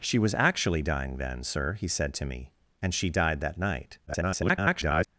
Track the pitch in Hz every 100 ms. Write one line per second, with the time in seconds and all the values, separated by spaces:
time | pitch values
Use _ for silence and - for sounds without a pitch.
0 | - 120 107 98 151 - 98 82 76 71
1 | 65 65 65 64 64 76 71 104 90 -
2 | 73 - 71 62 65 _ _ _ 92 -
3 | 92 85 80 76 76 82 98 67 - -
4 | - - 87 92 90 95 98 - 80 78
5 | 87